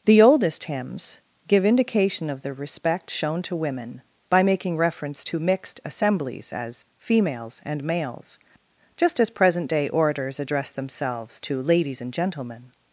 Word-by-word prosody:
The 215 0 +9
oldest 220 - +7
hymns 135 -6 -3 0.3
give 200 -1 +5
indication 205 - +2
of 135 -1 -8
the 140 0 -6
respect 165 +5 -3
shown 160 +3 -2
to 180 - -5
women 130 -7 -5 0.3
by 185 +1 +7
making 185 -3 +1
reference 160 -4 -1
to 165 - -4
mixed 185 +3 -1
assemblies 195 - -1
as 120 0 -6
"females 145 - 0
and 150 -1 -5
males", 160 -5 -4 0.6
just 345 -6 +2
as 230 -2 +5
present 185 -6 +2
day 150 -3 +1
orators 145 -4 0
address 145 0 -2
themselves 125 -4 -4
to 140 -3 -3
"ladies 145 -3 +1
and 125 +1 -8
gentlemen". 125 -9 -5
155 Hz, 150 wpm, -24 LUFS, 135-185 Hz, 0.6 s, The